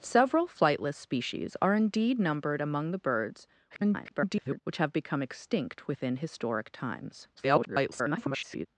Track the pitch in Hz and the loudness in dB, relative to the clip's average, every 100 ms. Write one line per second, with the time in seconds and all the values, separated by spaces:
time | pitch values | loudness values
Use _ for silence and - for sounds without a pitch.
0 | - 240 262 320 349 - 156 - 143 147 | 4 4 6 2 0 2 4 4 -2 -6
1 | - 131 - - 85 - 185 208 214 220 | -4 -2 -2 -6 -6 0 2 4 2 2
2 | 226 262 175 151 147 147 147 147 160 185 | 0 2 0 0 -2 -2 -2 -2 -2 -2
3 | 135 117 107 - - _ _ - 208 202 | 0 0 -2 -8 -20 _ _ 0 2 2
4 | - - 185 208 - 139 - - 156 156 | -2 -2 0 0 -2 -6 -6 -2 0 0
5 | - 147 135 - - 214 120 - - 143 | -2 -4 -4 -8 -4 -2 -2 -8 -8 -4
6 | 127 127 160 - 117 110 - - 127 - | -2 -2 -6 -4 -2 -2 -4 -8 -6 -6
7 | - - - - 135 143 - 139 135 - | -10 -16 -20 -4 4 4 4 2 0 0
8 | 127 165 147 135 - - - | 0 0 0 -4 -6 -8 -8